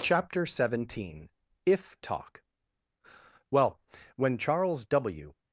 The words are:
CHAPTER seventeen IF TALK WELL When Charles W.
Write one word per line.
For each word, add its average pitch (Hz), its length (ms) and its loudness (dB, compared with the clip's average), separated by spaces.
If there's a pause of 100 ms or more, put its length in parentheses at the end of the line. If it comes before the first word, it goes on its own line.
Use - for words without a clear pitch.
CHAPTER 175 440 2
seventeen 113 800 -4 (340)
IF 190 360 0
TALK - 460 -8 (1040)
WELL 131 300 2 (340)
When 127 220 0
Charles 160 480 -2
W. 92 500 -2 (180)